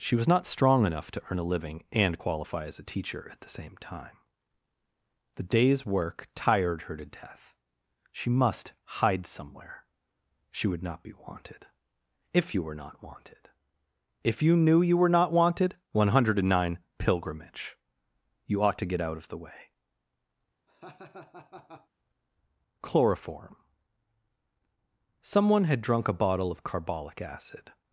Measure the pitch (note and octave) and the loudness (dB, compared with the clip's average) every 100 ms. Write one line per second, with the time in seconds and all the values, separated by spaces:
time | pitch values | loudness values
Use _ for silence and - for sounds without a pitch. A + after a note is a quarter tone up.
0 | - A#2 A#2 F3+ - - C3+ C3 G2+ D#2 | 0 2 4 2 2 2 4 6 4 0
1 | - - - F2+ F2 F2 D#2 D#2 _ A2+ | -6 -12 -6 -4 -2 -2 -4 -10 _ 2
2 | F#2+ D#2+ F#2+ D#2 D2+ E2+ D#2 - - G2+ | 2 2 -4 -4 -4 -8 -8 -12 -8 -8
3 | - - - - - - D#2 F#2+ - E2+ | -6 -10 -14 -18 -14 -12 -12 -16 -14 -14
4 | C2 - _ _ _ _ _ _ _ _ | -14 -20 _ _ _ _ _ _ _ _
5 | _ _ _ - F2+ A#2 B2+ C3+ G#2 G2 | _ _ _ -12 0 2 4 2 0 -2
6 | E2 - - - - G#2+ F2+ E2 - D#2 | -2 -8 -16 -2 2 2 0 -4 -8 -12
7 | D2 - - - - _ _ _ _ _ | -12 -16 -20 -20 -20 _ _ _ _ _
8 | _ - A#2+ B2 B2 - - _ _ - | _ -8 -2 2 0 -2 -12 _ _ 0
9 | A2 F#2 F2+ - D2 C#2+ - - _ _ | 0 0 -6 -10 -12 -16 -18 -20 _ _
10 | _ _ _ _ _ - G#2 F2 F2+ D#2 | _ _ _ _ _ -4 -2 -2 -4 -8
11 | - - - - - - - _ _ _ | -14 -16 -16 -16 -18 -20 -20 _ _ _
12 | _ _ _ F3 E3 F#2+ D#2 D2+ C#2+ - | _ _ _ 0 0 -4 -4 -8 -12 -14
13 | D#2+ C#2+ - - - _ _ _ _ _ | -18 -18 -20 -20 -20 _ _ _ _ _
14 | _ _ A#2 - D#3 E3+ D#3+ D#3+ F3 F3 | _ _ -2 2 4 6 6 6 6 4
15 | F3 F3 F3 E3+ E3+ E3+ F#3 - _ G#2+ | 6 4 4 4 2 2 -2 -2 _ 2
16 | G#2 B2+ A2 G2+ F#2 F#2 F2 E2+ _ _ | 4 6 4 4 4 2 0 -4 _ _
17 | - F2 - D#2 - - - - _ _ | 0 0 -2 -10 -14 -14 -14 -16 _ _
18 | _ _ _ _ - G2+ G#2 - F2+ F2+ | _ _ _ _ -4 2 2 2 -2 -2
19 | E2 D#2+ - E2+ E2+ - - _ _ _ | -2 -6 -10 -14 -14 -20 -20 _ _ _
20 | _ _ _ _ _ _ _ _ D#3 - | _ _ _ _ _ _ _ _ -20 -20
21 | F#3+ F#3+ D#3 F3+ - F3+ _ E3 _ _ | -20 -20 -20 -20 -20 -20 _ -20 _ _
22 | _ _ _ _ _ _ _ _ - E3 | _ _ _ _ _ _ _ _ 0 2
23 | A#2 F2+ - D2+ D#2+ - _ _ _ _ | 2 0 -6 -14 -18 -20 _ _ _ _
24 | _ _ _ _ _ _ _ _ _ _ | _ _ _ _ _ _ _ _ _ _
25 | _ _ - G3+ G#3 G#3 F3 B2+ G#2+ A#2 | _ _ 0 2 4 4 4 0 2 0
26 | A2 F2+ G2+ F#2 F#2 E2+ - F2+ D#2+ E2 | 0 0 0 2 -2 -4 -6 -6 -4 -6
27 | C#2+ - E2 C2+ - - - _ _ | -8 -12 -14 -12 -14 -16 -20 _ _